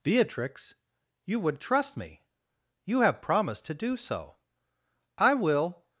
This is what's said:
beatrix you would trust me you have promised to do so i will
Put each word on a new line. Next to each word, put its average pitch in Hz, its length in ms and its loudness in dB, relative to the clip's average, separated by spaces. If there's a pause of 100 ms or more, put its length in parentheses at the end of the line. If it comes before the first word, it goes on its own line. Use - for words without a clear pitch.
beatrix - 720 -2 (500)
you 220 140 -2
would 151 200 -2
trust - 360 -2
me 82 300 -12 (600)
you 247 160 0
have 196 200 2
promised 160 440 -2
to 160 80 -8
do 233 220 -4
so 87 400 -8 (840)
i 240 160 4
will 170 500 0 (160)